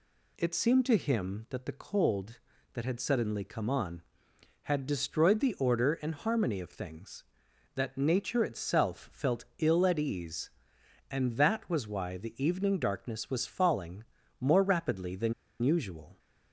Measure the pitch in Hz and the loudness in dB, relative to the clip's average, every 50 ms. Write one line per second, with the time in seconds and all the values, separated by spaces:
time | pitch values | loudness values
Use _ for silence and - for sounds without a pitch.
0 | _ _ _ _ _ _ _ - 170 170 - - - 226 254 262 247 - 240 180 | _ _ _ _ _ _ _ -4 -4 -2 -2 0 2 4 4 4 6 4 2 2
1 | - 147 127 104 92 95 98 107 110 _ - 127 - - 131 - - - - 202 | 4 2 2 2 2 -2 -4 -6 -6 _ -8 -6 -6 -8 -10 -10 -12 -2 2 2
2 | 175 127 104 98 98 110 113 - _ _ _ _ _ _ _ 117 113 127 123 120 | 4 4 2 0 -4 -8 -14 -18 _ _ _ _ _ _ _ -6 -4 -4 -4 -4
3 | - - 143 120 117 107 107 101 98 - - 117 107 113 139 135 101 85 87 85 | 0 0 0 2 2 0 0 -2 -4 -6 -6 -4 -2 -2 0 -2 -2 -4 -6 -10
4 | _ _ _ _ _ _ _ _ - _ _ _ _ - 147 139 131 131 147 131 | _ _ _ _ _ _ _ _ -20 _ _ _ _ -4 -2 -2 0 -4 -4 -4
5 | - - - 156 160 180 220 214 285 254 190 - 135 127 123 113 120 139 165 - | -4 -4 0 2 4 4 4 4 2 -2 0 0 2 2 2 2 2 0 0 0
6 | - 156 156 - - 220 233 226 208 131 104 92 87 - - - 98 80 82 80 | -4 -6 -6 -4 -4 -2 0 0 0 0 -2 -4 -6 -10 -10 -10 -10 -10 -10 -14
7 | 98 - - - _ _ _ _ _ _ _ _ _ _ _ 135 135 131 _ 135 | -16 -16 -18 -18 _ _ _ _ _ _ _ _ _ _ _ -6 -6 -4 _ 0
8 | 139 151 170 202 196 - - 240 208 131 117 - - - - 160 120 92 87 - | 2 2 2 2 0 0 0 0 0 0 -4 -8 -6 0 2 2 2 2 -2 -8
9 | - - - - - 135 120 117 - _ _ - 156 156 165 175 185 185 175 151 | -16 -20 -10 -2 -2 -2 -2 -2 -6 _ _ 0 2 4 4 4 4 2 2 2
10 | 151 143 104 90 87 80 80 - - - _ _ _ _ _ _ _ _ _ _ | 0 -2 -2 -4 -6 -8 -8 -10 -12 -12 _ _ _ _ _ _ _ _ _ _
11 | _ _ 135 135 131 123 113 117 143 165 220 - - - 175 147 110 104 104 98 | _ _ -2 0 0 0 4 4 4 4 4 0 -4 -2 -2 -2 -2 -2 -4 -2
12 | 90 90 92 92 104 113 - - 135 156 175 185 196 196 196 170 123 104 98 - | -2 -2 -4 -6 -8 -8 -4 0 0 0 0 0 0 0 0 0 0 -2 -2 -2
13 | - - 110 110 - _ 131 120 - - - - 185 180 143 101 85 85 90 101 | -6 -8 -8 -8 -6 _ -4 -4 -4 -8 -2 2 2 2 2 0 -2 -8 -10 -12
14 | 110 _ _ _ _ _ _ _ 127 135 160 190 196 180 185 170 - - 110 92 | -14 _ _ _ _ _ _ _ 2 4 4 4 4 4 0 0 0 -2 -4 -2
15 | 90 90 92 95 110 113 113 _ _ _ _ _ 117 135 170 170 120 98 87 78 | -4 -6 -4 -2 -2 -2 -2 _ _ _ _ _ 2 2 2 2 0 -4 -8 -10
16 | 76 78 - _ _ _ _ _ _ _ | -14 -16 -20 _ _ _ _ _ _ _